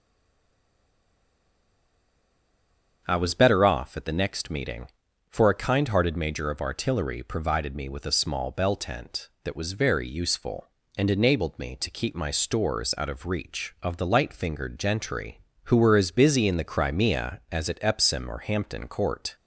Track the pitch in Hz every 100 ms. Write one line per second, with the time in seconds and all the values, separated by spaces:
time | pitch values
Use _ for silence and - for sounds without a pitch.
0 | _ _ _ _ _ _ _ _ _ _
1 | _ _ _ _ _ _ _ _ _ _
2 | _ _ _ _ _ _ _ _ _ _
3 | - 90 87 - 127 98 101 71 67 -
4 | 80 80 98 - - 76 64 58 62 _
5 | _ _ _ - 107 98 - 131 143 98
6 | 87 80 78 78 76 73 69 - - 123
7 | 71 60 - 85 78 78 73 71 67 71
8 | - - 82 69 65 - 95 101 - 62
9 | - - - _ - - 82 101 135 80
10 | 62 76 87 - 62 50 - _ _ -
11 | 101 98 120 139 80 - 65 65 - -
12 | 117 85 76 - - 113 92 57 - -
13 | 71 69 85 90 - - - - 90 87
14 | 87 117 156 - 87 73 64 62 101 107
15 | - 60 52 - _ _ - 120 113 104
16 | 90 - 147 135 104 87 78 - 71 76
17 | 113 69 60 - _ 82 78 - 107 -
18 | - 67 62 57 - 107 - 55 58 -
19 | 98 - - -